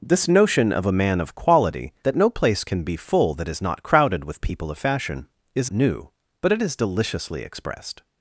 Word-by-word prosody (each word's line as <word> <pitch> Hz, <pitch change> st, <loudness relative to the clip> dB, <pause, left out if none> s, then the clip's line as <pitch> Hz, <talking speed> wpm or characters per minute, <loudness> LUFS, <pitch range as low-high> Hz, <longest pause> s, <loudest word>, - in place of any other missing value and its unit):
This 180 Hz, +2 st, +2 dB
notion 170 Hz, -, +5 dB
of 95 Hz, +1 st, -2 dB
a -, -, +3 dB
man 95 Hz, -1 st, +1 dB
of 80 Hz, -, -8 dB
quality, 65 Hz, +1 st, +2 dB
that 135 Hz, -, 0 dB
no 210 Hz, +5 st, +4 dB
place 105 Hz, -, +1 dB
can 95 Hz, -2 st, -4 dB
be 85 Hz, +1 st, -5 dB
full 75 Hz, -, +1 dB
that -, -, -7 dB
is -, -, -6 dB
not -, -, -4 dB
crowded -, -, +4 dB
with -, -, -11 dB
people 80 Hz, -2 st, -7 dB
of 75 Hz, -, -12 dB
fashion, 135 Hz, -, -3 dB, 0.3 s
is 130 Hz, 0 st, -1 dB
new, 130 Hz, +5 st, 0 dB, 0.3 s
but 180 Hz, -, +2 dB
it 215 Hz, +2 st, +2 dB
is 175 Hz, -11 st, -2 dB
deliciously 110 Hz, -1 st, -3 dB
expressed. -, -, -10 dB
110 Hz, 205 wpm, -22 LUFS, -, 0.3 s, notion